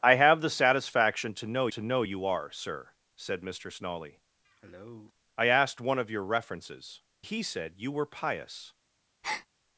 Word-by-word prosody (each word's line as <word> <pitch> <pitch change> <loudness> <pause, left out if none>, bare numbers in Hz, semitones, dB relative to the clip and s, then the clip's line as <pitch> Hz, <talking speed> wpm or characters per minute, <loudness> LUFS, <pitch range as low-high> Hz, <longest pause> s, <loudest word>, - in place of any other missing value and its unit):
'I 125 +1 +10
have 150 +4 +8
the 160 - +1
satisfaction 125 -4 +3
to 115 - -9
know 125 +3 0
to 110 - -9
know 125 +3 +1
you 95 -3 -4
are, 95 - -2
sir,' - - -9 0.3
said - - -6
Mister - - -10
Snawley. 85 -5 -10 1.2
'I 115 - +4
asked 135 +1 +5
one 135 +2 0
of 120 -4 -3
your 105 -3 -4
references, 115 +4 -6 0.2
he 220 +1 -5
said 80 - -6
you 125 +8 -6
were 145 0 -3
pious. - - -7
120 Hz, 155 wpm, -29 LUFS, 105-135 Hz, 1.2 s, I